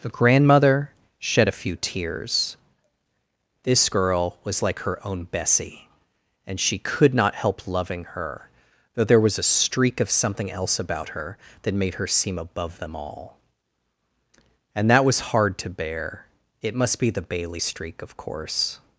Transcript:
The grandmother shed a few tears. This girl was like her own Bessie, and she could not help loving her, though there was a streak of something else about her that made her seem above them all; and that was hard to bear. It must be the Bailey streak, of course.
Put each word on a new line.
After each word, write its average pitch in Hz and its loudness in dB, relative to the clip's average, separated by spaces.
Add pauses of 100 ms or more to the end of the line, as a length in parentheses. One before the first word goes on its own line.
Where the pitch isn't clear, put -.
The 123 -8
grandmother 139 6 (300)
shed 110 4
a - -4
few 90 -6
tears. - -4 (1080)
This 127 2
girl 92 0
was 101 -4
like 98 0
her - -6
own 92 -6
Bessie, - -2 (580)
and 95 -8
she - -2
could 139 2
not 104 2
help - -4
loving 90 -4
her, - -10 (420)
though 117 0
there 113 8
was 107 2
a - 0
streak - 0
of 98 0
something 104 -2
else 92 -4
about 82 -6
her 82 -10 (280)
that 101 -2
made 95 0
her 101 -4
seem - -2
above 85 -8
them 80 -12
all; - -12 (1400)
and 107 2
that 131 6
was - 0
hard 104 2
to - -10
bear. 80 -8 (340)
It 113 -6
must 123 0
be 117 2
the 98 -4
Bailey 85 -6
streak, - -8
of - -14
course. - -8 (180)